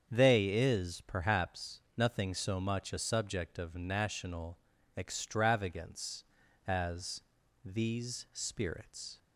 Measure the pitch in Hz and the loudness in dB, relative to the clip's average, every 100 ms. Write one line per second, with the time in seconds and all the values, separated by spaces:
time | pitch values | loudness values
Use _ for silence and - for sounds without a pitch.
0 | _ 113 131 117 98 104 135 110 90 85 | _ 6 8 8 6 4 4 2 0 -6
1 | - 98 85 101 85 - - - _ - | -6 -2 2 2 2 -6 -12 -12 _ 0
2 | 117 - 95 90 - 95 95 95 - 92 | 0 2 -2 -2 -2 0 0 -2 -2 -6
3 | - 113 101 98 85 - 85 85 90 98 | 0 0 0 -4 -4 -6 -8 -6 -2 0
4 | 104 - 92 85 85 85 _ _ _ - | 0 -2 -6 -6 -8 -12 _ _ _ -10
5 | 90 - - 107 110 113 95 85 80 90 | -8 -8 -4 2 4 4 0 -6 -10 -10
6 | - - _ _ _ _ - 92 87 87 | -10 -10 _ _ _ _ -2 0 0 -4
7 | 95 - _ _ _ _ 95 101 113 117 | -8 -10 _ _ _ _ -8 -2 -2 -2
8 | 120 123 - - - - 92 - - - | -6 -10 -12 -8 -8 -4 -4 -4 -12 -14
9 | - - _ | -14 -14 _